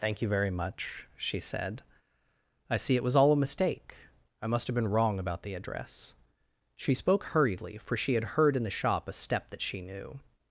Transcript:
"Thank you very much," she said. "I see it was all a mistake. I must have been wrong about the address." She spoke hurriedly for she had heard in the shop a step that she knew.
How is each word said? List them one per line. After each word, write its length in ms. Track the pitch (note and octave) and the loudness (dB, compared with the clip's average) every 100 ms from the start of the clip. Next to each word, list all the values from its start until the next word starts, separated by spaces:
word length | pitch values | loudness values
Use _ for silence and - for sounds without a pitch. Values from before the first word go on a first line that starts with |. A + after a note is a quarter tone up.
"Thank 200 | A2 G#2 | -2 0
you 60 | G#2+ | 2
very 220 | G2+ G2+ | 2 2
much," 580 | F2+ F2+ - - - - | 0 -4 -4 -10 -10 -16
she 240 | - - A#2+ | -8 -6 -2
said. 440 | - - F#2+ A2 - _ _ _ _ _ _ _ _ | -2 -4 -4 -8 -14 _ _ _ _ _ _ _ _
"I 60 | A#2 | 0
see 180 | - | 4
it 80 | B2 | 2
was 120 | B2 | 4
all 160 | C3+ C#3+ | 6 6
a 40 | |
mistake. 600 | D3 C3+ - F#3 - - - - _ _ _ | 4 2 0 -2 -2 -12 -20 -20 _ _ _
I 60 | A2+ | -2
must 180 | A#2 | -2
have 80 | - | 0
been 140 | A#2 A2 | 0 2
wrong 320 | G#2+ A2+ G2 | 2 2 0
about 240 | F2+ E2+ | -4 -4
the 100 | G#2 | -6
address." 640 | F#2 - - - - - - _ _ _ _ _ | -8 -6 -8 -8 -10 -12 -14 _ _ _ _ _
She 200 | - - | -6 0
spoke 300 | B2+ - G3 | 0 2 2
hurriedly 520 | - D#3+ C3+ F2+ F2+ G2 | 2 2 2 0 -8 -12
for 180 | - | -4
she 200 | A#2 - | -2 2
had 80 | A#2 | 0
heard 320 | - - D3+ | 0 4 4
in 80 | C3+ | 4
the 80 | A2 | -2
shop 360 | - B2 F#2 - | 0 0 0 -2
a 60 | |
step 380 | - - G#2 - | -6 -2 -2 -4
that 100 | - | -6
she 180 | - G2 | -6 -6
knew. 400 | F2+ G2 - C3+ - _ _ | -8 -10 -10 -14 -18 _ _